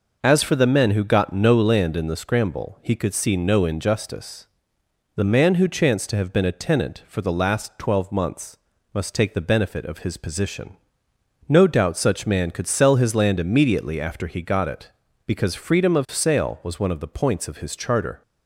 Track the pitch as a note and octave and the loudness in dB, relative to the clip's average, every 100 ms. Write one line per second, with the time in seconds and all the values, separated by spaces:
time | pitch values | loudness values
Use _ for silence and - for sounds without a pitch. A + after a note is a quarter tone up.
0 | _ _ B2+ D3 - C#3+ B2+ C#3 A2+ G#2 | _ _ 2 2 2 2 4 4 4 2
1 | G#2 G#2+ - F#2+ A2 A#2+ G#2+ A2+ E2+ E2 | 4 2 2 2 4 6 4 2 2 -2
2 | D#2+ D#2+ - B2 G2+ C#2+ G1+ - - A2+ | -4 -6 -2 -2 0 -4 -10 -10 -4 -2
3 | G#2+ - - F#2+ F2 G#2+ E2+ D#2+ G#2 G#2+ | -2 -2 -2 0 2 2 2 0 -2 -2
4 | - - - - - _ _ _ _ _ | -4 -12 -14 -20 -20 _ _ _ _ _
5 | _ - G2+ A#2+ E3 F3+ F#3 - D#3 G#2 | _ -2 2 4 4 2 0 2 0 0
6 | - G#2 F#2 G#2 F#2 - - D3 C#2 - | -2 -4 -2 0 -2 -2 -2 -2 -2 -8
7 | _ - F#2+ F2 F#2 G#2+ - - - G2+ | _ -6 -4 0 0 -2 -6 -8 -2 -2
8 | F#2 G2+ C#2+ - - - _ _ _ G#2 | -2 -2 -2 -6 -18 -20 _ _ _ -8
9 | F#2+ - G#2 - D#2+ A2 F#2+ D#2+ - D#2+ | -6 -2 -2 -2 0 0 0 -4 -10 -8
10 | F#2 - F2+ D#2 G2+ - - - _ _ | -10 -8 -8 -4 -6 -6 -14 -18 _ _
11 | _ _ _ _ - D3+ F#3+ C#3 F2+ - | _ _ _ _ 2 4 6 4 0 0
12 | A#2 F#2 - G2 F2 - F2+ - C#3 C3+ | -2 0 0 0 0 -4 -6 2 4 4
13 | A#2+ A2 G#2 F#2 E2+ A#2+ C#3+ F#2 - D#2+ | 2 2 2 2 0 2 2 0 -2 -6
14 | D#2+ - E2+ F#2 E2 G2 E2 C2+ - _ | -6 -6 -8 -8 -4 -2 -2 -6 -16 _
15 | _ _ - G#2 G2 - - E3+ F3+ D#3+ | _ _ -6 -2 -2 -4 -2 2 2 0
16 | C3 - E3 C#3 C2+ - F2 - G2 E2 | -2 -2 0 0 0 -6 -10 -4 -2 -2
17 | D2+ - C#3 F2+ - D2+ D#2 - - A#2 | -8 -4 -2 -2 -6 -10 -12 -10 -2 -2
18 | D2+ A1 _ _ | -2 -10 _ _